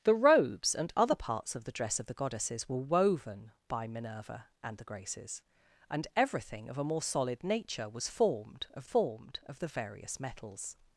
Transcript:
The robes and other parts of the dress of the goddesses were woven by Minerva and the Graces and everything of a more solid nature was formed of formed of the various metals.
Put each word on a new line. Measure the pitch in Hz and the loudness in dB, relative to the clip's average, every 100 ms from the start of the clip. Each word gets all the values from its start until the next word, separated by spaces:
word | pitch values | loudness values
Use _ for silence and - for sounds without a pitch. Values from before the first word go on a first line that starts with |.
The | - | 6
robes | 220 277 311 127 104 - | 8 10 10 6 0 -2
and | - 160 - | 0 0 4
other | 240 | 4
parts | 302 - 110 - | 4 0 -2 -2
of | 131 | -8
the | 110 | -8
dress | - 113 - | -4 -2 -2
of | 120 | -4
the | |
goddesses | 120 135 113 - 117 - | -4 -4 -2 -4 -6 -4
were | 131 | -4
woven | 135 170 202 165 - 101 110 _ _ | 2 4 4 2 -4 -12 -16 _ _
by | 117 113 | -4 -4
Minerva | 113 113 110 107 110 - _ | -6 -8 -10 -10 -12 -14 _
and | 120 107 | -10 -10
the | |
Graces | 117 104 98 - - - _ _ _ _ _ | -10 -10 -8 -8 -8 -12 _ _ _ _ _
and | 151 156 | -4 0
everything | - 269 139 - 107 113 | 2 2 2 -6 -12 -8
of | 127 | -4
a | |
more | 147 160 | -2 0
solid | - 151 127 123 | 0 0 0 -2
nature | 180 226 - - 107 | 0 -2 -2 -8 -6
was | 117 - | -6 -8
formed | - 220 117 - - - | 4 4 4 -8 -14 -12
of | - | -12
formed | - 240 160 110 - - - | -2 0 0 -4 -12 -14 -14
of | 139 | -10
the | 160 | -6
various | - 104 104 - - | -6 -6 -10 -12 -8
metals. | 131 - 107 98 - - _ | -8 -8 -12 -10 -12 -14 _